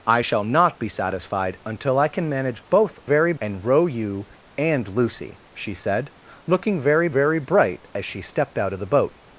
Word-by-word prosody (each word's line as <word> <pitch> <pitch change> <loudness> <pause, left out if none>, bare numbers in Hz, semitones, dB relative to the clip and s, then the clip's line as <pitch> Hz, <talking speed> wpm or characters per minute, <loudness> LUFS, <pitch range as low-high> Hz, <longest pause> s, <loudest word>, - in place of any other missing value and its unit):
"I 115 +1 +5
shall 105 -3 0
not 165 +7 +3
be 115 - -4
satisfied 95 -1 -3
until 130 +5 -1
I 145 +2 +5
can 160 +1 -4
manage 130 -5 -4
both 200 0 +3
very, 155 +4 +3
and 100 -3 -6
row 160 +7 +5
you 105 - -5 0.3
and 145 -7 0
Lucy," 115 +4 -3
she - - -5
said, - - -3 0.3
looking 185 +1 +1
very 155 +5 +3
very 150 +2 +2
bright 135 - +2
as - - -4
she - - -2
stepped - - -3
out 95 - -1
of 95 - -6
the 100 - -7
boat. - - +1
130 Hz, 185 wpm, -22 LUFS, 105-160 Hz, 0.3 s, I